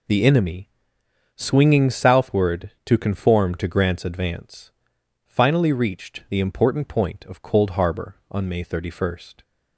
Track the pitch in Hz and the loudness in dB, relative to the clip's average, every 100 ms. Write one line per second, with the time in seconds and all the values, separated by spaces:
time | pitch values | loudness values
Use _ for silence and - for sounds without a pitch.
0 | - 104 120 139 90 90 - _ _ _ | 0 2 4 2 0 -8 -16 _ _ _
1 | _ _ _ - - 135 147 143 135 - | _ _ _ -14 0 4 4 4 2 2
2 | 127 131 - 98 90 87 - _ - 117 | 4 4 2 -2 -2 -4 -10 _ -2 0
3 | 107 95 - 110 92 87 92 98 92 90 | 0 0 4 4 2 -2 -4 0 0 -2
4 | 92 87 90 85 - - - _ _ _ | -6 -6 -6 -6 -14 -20 -20 _ _ _
5 | _ _ _ - 127 170 165 131 117 95 | _ _ _ 0 0 2 -2 0 -2 -4
6 | - - _ 98 95 - 123 147 143 - | -16 -20 _ -2 -2 0 0 0 -4 -4
7 | 90 - - 95 - 107 104 92 87 80 | -4 -6 -16 -18 0 0 0 0 -2 -2
8 | 90 _ _ 98 95 87 87 85 87 - | -12 _ _ -8 -6 -6 -6 -8 -8 -6
9 | 90 87 - - _ _ _ | -6 -6 -20 -20 _ _ _